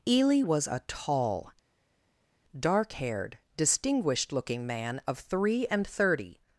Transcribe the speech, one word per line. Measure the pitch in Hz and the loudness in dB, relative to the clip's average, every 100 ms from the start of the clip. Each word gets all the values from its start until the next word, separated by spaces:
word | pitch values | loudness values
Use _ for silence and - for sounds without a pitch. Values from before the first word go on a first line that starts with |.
| - | 4
Ely | 254 269 285 | 4 6 4
was | 226 151 - | 4 0 0
a | 127 - | -6 -6
tall, | - - 139 117 92 - _ _ _ _ _ _ _ _ _ _ | -10 -2 0 0 -2 -8 _ _ _ _ _ _ _ _ _ _
dark | 139 160 196 214 | -4 2 2 0
haired, | - 127 104 101 - _ - | -4 -4 -4 -6 -10 _ -2
distinguished | 151 - 269 277 165 123 - | 0 2 0 2 2 0 -2
looking | 135 - 120 123 | -4 -4 -6 -4
man | 117 117 131 - | -4 -4 -4 -6
of | 131 | -6
three | - 185 208 240 247 | -4 0 2 0 0
and | 208 196 | -2 -2
thirty. | - 196 156 92 - _ | 0 2 2 -4 -16 _